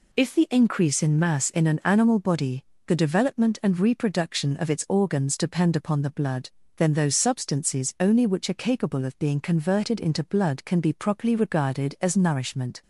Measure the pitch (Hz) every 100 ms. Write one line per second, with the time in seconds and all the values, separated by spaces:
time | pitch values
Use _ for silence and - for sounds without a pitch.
0 | _ - 262 - 320 254 226 - 165 -
1 | 151 151 170 147 - 170 160 156 - 208
2 | 226 226 185 165 135 127 _ _ - 160
3 | 156 180 262 - 226 208 202 175 214 240
4 | 226 175 160 - 143 139 156 147 - 196
5 | 196 143 135 - 160 170 175 160 - 147
6 | 143 - 143 127 - - - _ 160 151
7 | 147 - 240 254 - 139 - 135 131 -
8 | 185 226 240 185 - 180 - 254 165 135
9 | 131 - 151 143 - 165 156 202 208 226
10 | 160 151 147 202 180 135 - 175 156 -
11 | 208 202 233 226 214 165 139 135 139 -
12 | 185 196 180 139 127 135 123 -